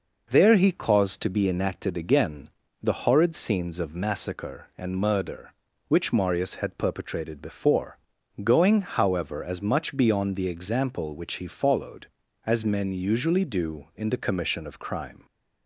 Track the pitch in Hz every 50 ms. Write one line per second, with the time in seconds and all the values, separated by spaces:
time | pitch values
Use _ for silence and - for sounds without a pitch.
0 | _ _ _ _ _ _ 123 143 180 220 226 190 185 196 - - - - 104 104
1 | 101 95 - - - 101 92 104 98 92 90 90 95 98 92 _ - 101 87 87
2 | 82 90 127 143 117 82 76 71 67 - _ _ _ _ _ _ - 110 101 -
3 | - 120 127 151 170 170 160 - - - 107 92 87 87 82 87 85 76 80 87
4 | 92 107 104 - - - 80 - - 71 67 60 - _ _ - 87 92 92 95
5 | 101 107 104 98 90 80 71 62 - - _ _ _ _ _ _ _ _ 147 180
6 | - - - 110 95 90 90 87 90 - - - - 92 _ - - 95 - -
7 | - - - 85 80 78 78 71 71 - - - - 147 139 104 - - - _
8 | _ _ _ _ _ _ _ - 101 110 120 151 175 202 220 214 190 - - -
9 | 107 95 92 87 82 73 76 73 73 82 92 87 101 104 127 156 - - - 135
10 | 127 110 104 101 101 101 95 98 92 92 85 85 90 90 113 127 135 127 127 -
11 | 80 76 76 78 85 - - - 92 85 - - - 139 131 - - - 110 -
12 | - - _ _ _ _ _ _ _ 110 117 113 110 110 104 101 98 98 95 92
13 | 90 98 110 120 131 160 175 190 196 143 107 92 85 80 80 76 71 _ _ -
14 | 107 110 123 123 - - 98 90 82 - - 85 80 76 - - - - - 82
15 | 73 67 - - - _ _ _ _ _ _ _ _